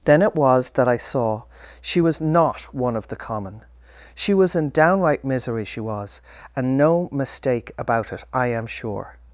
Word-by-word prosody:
Then 150 +5 +7
it 210 - +2
was 130 -4 +3
that 130 -2 +2
I 120 -1 +3
saw 115 -3 -3 0.4
she 175 - +2
was 165 -2 +2
not 160 0 +1
one 125 -3 -2
of 110 - -6
the - - -10
common; 105 -1 -9 0.5
she 200 - +2
was 185 -2 +4
in 155 -4 0
downright 155 -1 +3
misery, 120 -5 -3
she 110 - -6
was, 105 -3 -6 0.3
and 130 0 -1
no 170 +4 +3
mistake 130 -3 0
about 115 -3 -2
it, - - -11
I 125 -1 0
am 115 -1 -3
sure! 105 - -7
130 Hz, 180 wpm, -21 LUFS, 115-155 Hz, 0.5 s, Then